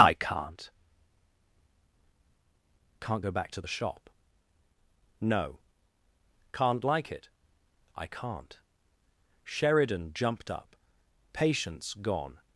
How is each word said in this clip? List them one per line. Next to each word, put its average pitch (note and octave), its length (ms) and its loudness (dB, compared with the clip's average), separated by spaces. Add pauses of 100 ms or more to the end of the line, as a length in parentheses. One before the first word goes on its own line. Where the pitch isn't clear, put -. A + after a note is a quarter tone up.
"I E2+ 140 10
can't." D#2 560 -6 (2250)
"Can't A2 220 0
go F#2+ 120 -2
back F2+ 200 -2
to - 80 -8
the E2+ 80 -10
shop?" - 460 -6 (1080)
"No. G2 400 0 (920)
Can't B2 300 2
like D3 280 0
it. - 180 -12 (680)
I E2 100 -8
can't." F#2+ 540 -10 (840)
Sheridan A#2 680 2
jumped A#2 380 -2
up, - 240 -10 (580)
patience C3+ 640 0
gone. E2+ 440 -4 (160)